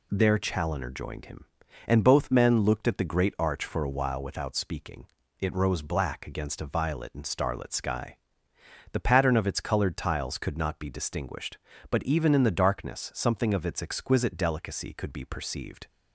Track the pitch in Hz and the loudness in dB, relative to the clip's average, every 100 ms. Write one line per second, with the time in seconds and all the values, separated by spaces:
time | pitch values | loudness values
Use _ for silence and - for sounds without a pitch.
0 | _ 98 107 107 - - 80 73 64 65 | _ 2 4 4 0 -2 -2 -2 -6 -8
1 | 57 53 - - - _ _ - - 117 | -8 -10 -14 -18 -18 _ _ -16 2 4
2 | 104 143 - 127 120 117 101 107 120 - | 8 6 6 4 6 6 4 2 0 0
3 | 85 85 98 - 80 71 - 85 71 67 | 0 2 0 0 -4 -4 -4 -4 -2 -2
4 | 67 67 67 80 67 - - 78 - 50 | -4 -4 -6 -6 -6 -6 -6 -10 -10 -18
5 | - _ _ _ 92 92 95 87 76 87 | -20 _ _ _ -4 0 0 0 -2 -2
6 | 87 67 - 73 73 - 73 82 80 67 | -2 -6 -10 -8 -8 -8 -4 -2 -2 -4
7 | 58 - 73 - 64 60 50 - - 64 | -10 -10 -10 -4 -4 -4 -8 -8 -6 -8
8 | 64 - _ _ _ _ - - - - | -10 -18 _ _ _ _ -20 -20 -10 -4
9 | - 131 135 120 98 - - 107 98 87 | 4 6 6 4 2 -2 0 2 2 0
10 | 92 78 65 - - 73 78 - 73 71 | -2 -2 -4 -4 -6 -2 -2 -2 -10 -8
11 | - 80 65 - - - _ - - 104 | -6 -6 -8 -10 -12 -14 _ -20 -2 -2
12 | - 160 156 143 120 87 95 98 - - | 2 2 4 6 4 4 2 2 -6 -10
13 | - - 120 113 113 98 82 - 82 - | -12 -2 -2 0 0 0 -2 -6 -8 -10
14 | - 131 117 85 85 78 - - - - | 0 2 2 0 -2 -2 -8 -10 -10 -8
15 | 73 67 65 67 - 76 53 50 - _ | -8 -8 -10 -10 -8 -8 -10 -14 -20 _
16 | _ | _